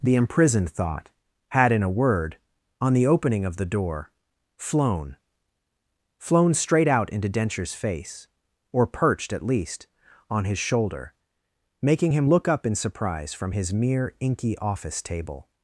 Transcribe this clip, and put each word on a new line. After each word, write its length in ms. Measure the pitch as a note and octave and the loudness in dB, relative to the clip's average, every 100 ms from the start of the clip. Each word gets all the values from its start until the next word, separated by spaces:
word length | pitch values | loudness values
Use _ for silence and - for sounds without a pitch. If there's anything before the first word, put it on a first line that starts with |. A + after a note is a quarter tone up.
The 120 | B2+ | 4
imprisoned 540 | B2 A#2+ - D#3+ A2+ F2 | 2 2 4 4 4 -2
thought 420 | - E2+ D2+ - _ _ _ _ | -2 -4 -4 -10 _ _ _ _
had, 220 | C3+ B2 | 2 4
in 120 | A2+ | 4
a 60 | F#2+ | 2
word, 480 | F#2+ C3+ F#2+ D#2+ - _ _ _ _ | 2 2 2 0 -8 _ _ _ _
on 140 | C3 | 2
the 120 | B2+ | 4
opening 400 | B2 E3 C#3+ G#2+ | 4 4 2 0
of 120 | F#2+ E2+ | -2 -4
the 80 | |
door, 460 | F#2 G#2 F2+ D2+ - _ _ _ _ _ | -2 -2 -2 -6 -10 _ _ _ _ _
flown 600 | - D3+ C3+ F2+ C#2+ C#2 _ _ _ _ _ _ _ _ _ _ | -2 0 2 0 -6 -14 _ _ _ _ _ _ _ _ _ _
flown 360 | - E3+ F3 | 2 4 4
straight 340 | D#3+ - D#3+ D#3+ | 2 2 2 4
out 220 | B2+ G#2 | 2 0
into 180 | G#2+ G2 | -2 -2
Densher's 460 | A2 A2 - F2 | 0 -2 -4 -8
face, 540 | - A2+ E2 - - - _ _ _ _ | -4 -4 -4 -10 -18 -20 _ _ _ _
or 140 | C#3+ | 0
perched 480 | A#3 - D#3+ G2 - | 0 2 2 2 -4
at 100 | F2+ | -6
least 440 | F#2+ B2+ E2+ - - _ _ - _ | -2 -2 -2 -10 -18 _ _ -20 _
on 160 | G#2+ | -2
his 140 | G2 F#2+ | -2 -2
shoulder, 560 | - A#2+ G#2 D2 B1+ _ _ _ _ _ _ _ | 0 0 0 -4 -12 _ _ _ _ _ _ _
making 320 | C3 D#3 E3+ | 0 2 2
him 180 | D3+ C#3 | 2 4
look 200 | E3+ - | 2 2
up 180 | D3+ | -2
in 100 | A#2 | -2
surprise 600 | G#2 A2+ - G#2 D#2+ D2 | -2 -4 -4 -4 -4 -8
from 160 | - F#2 | -8 -6
his 240 | G2 F2+ | -4 -2
mere 420 | G2+ B2 C3 B2+ _ | -2 0 -2 -4 _
inky 360 | C3 B2 A#2+ G#2+ | -4 -2 -4 -4
office 420 | G#2+ G2 D#2 - | -4 -4 -8 -10
table. 480 | - E2+ D#2 C#2 - _ | -8 -8 -8 -12 -16 _